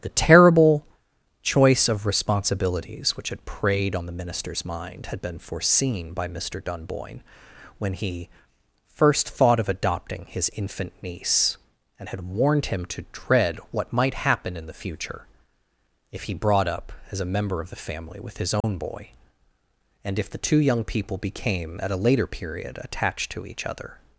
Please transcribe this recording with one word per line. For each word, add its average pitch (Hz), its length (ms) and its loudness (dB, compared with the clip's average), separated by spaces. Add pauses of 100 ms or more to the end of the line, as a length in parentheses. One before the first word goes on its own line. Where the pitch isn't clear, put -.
The - 80 -8
terrible 165 760 8 (580)
choice 131 440 6
of 104 180 -2
responsibilities 98 1080 -2
which - 140 -8
had - 160 -10
preyed 98 500 0
on 87 120 -4
the 87 40 -8
Minister's 87 540 -8
mind 87 420 -8
had 104 140 -8
been 87 160 -8
foreseen 85 760 -2
by 90 140 -4
Mister 82 320 -8
Dunboyne, 85 640 -8 (560)
when 98 160 -2
he 90 360 -6 (640)
first - 380 4
thought 120 300 4
of 104 100 0
adopting 90 580 -2
his - 280 -4
infant 98 380 -6 (100)
niece, - 540 -2 (420)
and 95 100 -12
had 95 140 -8
warned 127 440 2
him 90 200 -2
to - 260 -8
dread 92 480 2 (120)
what 107 200 -4
might 127 220 2
happen 101 420 -2
in 80 120 -8
the 78 60 -12
future, - 540 -10 (840)
if 104 120 -12
he 101 100 -6
brought 98 340 2
up - 260 -8 (180)
as 98 80 -6
a 90 60 -2
member 95 340 -2
of 82 100 -8
the - 60 -12
family 82 460 -10
with - 160 -12
his 90 160 -2
own 104 240 0
boy, 82 320 -8 (920)
and 101 160 -2
if 104 120 -2
the - 80 -10
two - 220 2
young 123 220 2
people 104 360 -4
became 90 640 -4
at 98 100 -2
a 92 60 -2
later 113 280 4
period - 560 -8
attached - 500 -4
to 95 140 -8
each - 200 -10
other. - 340 -8 (180)